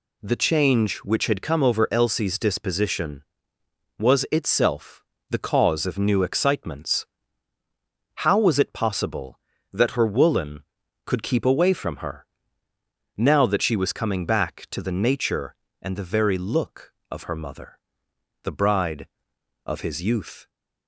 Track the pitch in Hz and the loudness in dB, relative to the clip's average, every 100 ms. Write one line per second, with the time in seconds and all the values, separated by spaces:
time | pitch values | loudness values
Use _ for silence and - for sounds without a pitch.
0 | _ _ 101 117 - 160 143 123 107 - | _ _ -4 -2 0 2 4 4 2 -2
1 | - 110 - 101 - 165 131 110 110 113 | -2 0 0 -2 0 2 2 4 2 2
2 | 120 - 101 - 107 - 98 85 104 - | 2 2 -2 0 -2 -2 -4 -2 -2 -2
3 | 78 69 _ _ _ _ _ _ _ - | -4 -6 _ _ _ _ _ _ _ 0
4 | 110 135 139 160 - - 107 73 - - | 2 4 2 -2 -2 0 0 0 -12 -20
5 | _ _ _ 117 - 143 98 78 92 90 | _ _ _ -6 0 4 4 2 -4 0
6 | 101 98 90 - 139 143 - 71 73 - | 2 2 2 0 0 -2 -6 -10 -4 -6
7 | - _ _ _ _ _ _ _ _ _ | -6 _ _ _ _ _ _ _ _ _
8 | _ - 151 202 208 135 - - 113 - | _ -4 2 4 4 4 0 0 -2 -2
9 | 92 73 65 - _ _ _ 98 120 123 | -4 -6 -10 -16 _ _ _ 0 0 2
10 | 110 104 165 113 73 73 _ _ _ _ | 0 4 4 2 -2 -10 _ _ _ _
11 | - 110 - 120 127 135 185 185 90 71 | -4 -4 0 0 2 2 2 0 -4 -6
12 | 78 71 _ _ _ _ _ _ _ _ | -8 -10 _ _ _ _ _ _ _ _
13 | _ - 123 151 120 98 - 107 95 - | _ 0 4 4 4 2 0 0 -2 -2
14 | 110 95 85 110 87 - - - 90 90 | -2 -2 0 0 -2 -6 -12 -8 -4 0
15 | 117 135 - 82 69 _ _ _ 95 95 | 0 0 -2 -4 -6 _ _ _ -6 -6
16 | 87 107 107 92 92 147 127 - - _ | -2 0 0 0 0 -2 -4 -12 -20 _
17 | _ 73 - 80 73 69 - _ _ _ | _ -10 -6 -8 -8 -10 -16 _ _ _
18 | _ _ _ _ - 78 101 101 87 76 | _ _ _ _ -10 0 2 2 -2 -6
19 | 71 _ _ _ _ _ - 76 87 78 | -12 _ _ _ _ _ -8 -6 -4 -4
20 | 92 117 78 - - _ _ _ | -2 -2 -4 -18 -20 _ _ _